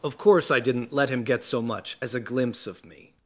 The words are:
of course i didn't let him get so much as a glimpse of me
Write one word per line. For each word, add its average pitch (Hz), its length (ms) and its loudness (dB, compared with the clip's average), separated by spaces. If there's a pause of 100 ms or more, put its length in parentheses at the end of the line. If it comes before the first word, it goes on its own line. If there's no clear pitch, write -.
of 143 140 -6
course 202 320 6
i 135 100 4
didn't 123 320 -2
let 139 200 2
him 127 140 -2
get 120 200 0
so 123 180 -2
much 113 420 -8
as 123 120 -4
a 123 60 -2
glimpse 120 460 -2
of 92 180 -14
me - 280 -20 (120)